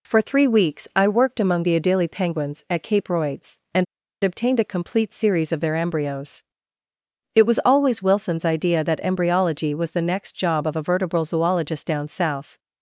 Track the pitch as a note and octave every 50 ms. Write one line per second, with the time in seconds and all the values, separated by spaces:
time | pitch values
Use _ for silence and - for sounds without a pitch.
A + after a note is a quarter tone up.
0 | _ - - A3 G#3+ - - C#4 C#4+ C4 A3 A3 F#3 D#3 - - - - _ F#3+
1 | G3 G#3 F#3+ A3+ C4 B3+ _ - G#3 F#3 F3 E3+ E3+ F3 E3 E3 D#3+ F3+ F#3 F#3+
2 | F3 E3 - - F#3+ E3+ D#3+ D#3+ D3 C#3+ D3 - _ _ F3+ E3 - - G#3+ G#3
3 | - - F3+ E3+ D#3 C#3+ C#3 - - - - _ _ _ _ F#3+ F3+ _ _ _
4 | _ _ _ _ G3 F#3+ - - A3+ B3 C4 A#3 G#3+ - - F3 F3 - - A3+
5 | A3+ - - - - G#3 F#3+ E3+ D#3+ D3+ E3 D3 E3 D#3 D#3 E3 E3+ F3 E3 D#3
6 | D3 C#3+ C#3 C#3 C#3+ - - - _ _ _ _ _ _ _ _ _ _ _ _
7 | _ _ _ _ _ _ _ A3 G#3+ G#3 A#3 - - - C4+ C#4+ C#4 C4+ A#3 -
8 | F#3 F#3+ G3 G#3 - - E3 E3 - E3 D#3+ D#3 - F3 E3+ D#3+ D#3 E3 D#3+ -
9 | - F#3 F#3 F3+ F3 E3+ F3 F#3 F#3+ E3+ D3+ - E3 D3+ D3 D#3 E3+ D#3+ _ F3
10 | E3+ E3+ F3+ G3 - - - - F#3+ F3 E3 D3+ D3+ D#3+ C#3+ D#3+ D3+ - F3 F3+
11 | F#3 E3+ - E3 D#3+ D#3 E3+ D#3+ E3 E3+ F#3 F3 D#3 - D#3+ D3 - - D#3 D3
12 | D3 D3+ - - F3+ D#3+ C#3+ C#3 C#3+ - - _ _ _ _ _